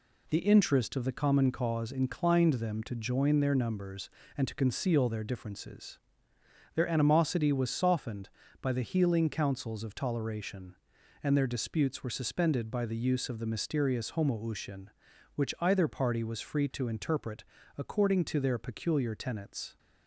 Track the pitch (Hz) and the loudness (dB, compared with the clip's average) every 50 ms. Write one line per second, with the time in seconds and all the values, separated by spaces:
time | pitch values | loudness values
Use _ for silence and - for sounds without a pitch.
0 | _ _ _ _ _ - 156 175 - 196 208 214 - - 143 131 117 - - 131 | _ _ _ _ _ -2 -2 0 4 8 8 8 8 6 2 2 2 0 -4 -2
1 | 120 131 127 - 147 143 139 139 135 131 127 - 127 117 117 117 117 113 131 131 | -2 -2 -2 0 2 4 4 4 4 2 2 0 -2 -2 0 -2 -4 -4 -2 -2
2 | 131 131 - - - 170 170 170 170 165 139 117 113 110 107 110 110 - 127 117 | -2 -2 -2 -2 2 2 4 6 4 4 2 2 -2 -2 -2 -4 -4 -4 -6 -4
3 | 110 113 123 131 139 147 151 147 143 143 143 131 120 117 110 98 98 98 95 98 | -2 -2 0 2 2 4 4 4 2 2 2 2 2 0 -2 -4 -6 -8 -8 -10
4 | - - _ - - - - - 139 - - - 139 131 110 - - 185 170 143 | -12 -14 _ -20 -20 -12 -4 -4 -4 -4 -2 0 0 0 0 0 0 2 2 4
5 | 127 120 110 110 107 104 127 - - 110 101 - - - - 104 - - - _ | 2 2 0 -4 -4 -4 -6 -6 -6 -10 -10 -10 -10 -12 -14 -14 -16 -18 -18 _
6 | _ _ _ _ _ _ _ _ _ _ _ - - _ _ 160 175 165 165 151 | _ _ _ _ _ _ _ _ _ _ _ -20 -20 _ _ -2 0 2 2 4
7 | 147 147 151 160 160 - - 170 151 147 143 131 131 - - - - 180 180 147 | 4 6 6 4 4 2 0 0 2 2 2 0 -2 -2 -2 0 2 2 2 2
8 | - 123 107 101 92 - _ _ - - _ _ - 131 123 127 123 - - 180 | -2 -8 -8 -8 -10 -14 _ _ -20 -20 _ _ -4 -2 -2 -2 -2 0 2 2
9 | 180 175 170 170 165 156 - - 151 139 135 - - 113 113 104 113 107 101 - | 4 4 4 4 2 2 0 0 0 0 0 -2 -4 -6 -6 -6 -6 -8 -6 -4
10 | 143 127 117 117 110 110 110 107 98 - - 98 92 90 87 _ _ _ _ _ | -4 -2 -2 -2 -2 -4 -4 -6 -6 -8 -10 -12 -12 -14 -16 _ _ _ _ _
11 | _ _ _ _ - 143 139 143 135 123 120 117 - - - 160 143 135 - - | _ _ _ _ 0 2 4 4 4 2 -2 -4 -4 -2 0 0 0 0 0 -6
12 | - 127 - - 123 - - - 175 165 147 123 110 110 117 120 120 107 113 113 | -8 -8 -6 -6 -8 -6 -2 0 2 2 2 0 -2 -2 -4 -4 -2 -2 -2 -2
13 | 120 127 127 127 - - 120 110 113 110 110 107 - - - 151 143 135 127 120 | 0 0 0 0 -2 -6 -6 -4 -4 -4 -4 -4 -4 -4 -2 0 0 2 0 -2
14 | 113 - - 165 156 143 117 104 113 113 110 - - - 101 98 98 - _ _ | -4 -4 -2 0 0 0 0 -2 -4 -6 -6 -6 -8 -10 -12 -12 -14 -16 _ _
15 | _ _ - - - _ _ - 143 - - - 170 180 196 190 170 143 - - | _ _ -20 -20 -20 _ _ -2 -2 -2 -2 -2 0 2 4 4 2 0 0 0
16 | 135 123 117 117 113 110 113 - - - - 147 143 131 - - 131 117 110 107 | 0 0 0 0 -2 -4 -6 -8 -8 -4 -2 -2 -2 -2 -2 -4 -4 -2 -2 -4
17 | - - 160 151 - 113 107 - - _ _ - - - _ - 139 - - 208 | -2 -2 -2 -2 -2 -6 -10 -10 -14 _ _ -20 -20 -16 _ -10 -10 -4 0 0
18 | 202 196 196 185 165 - - 151 131 135 123 113 - - - - - 170 160 143 | 2 4 4 2 0 0 0 0 0 0 0 -2 -4 -8 -10 -4 -2 0 0 2
19 | 127 113 110 - - 131 117 104 98 - - - - - - _ _ _ _ _ | 0 -2 -4 -4 -4 -6 -4 -6 -8 -10 -12 -14 -14 -14 -16 _ _ _ _ _
20 | _ | _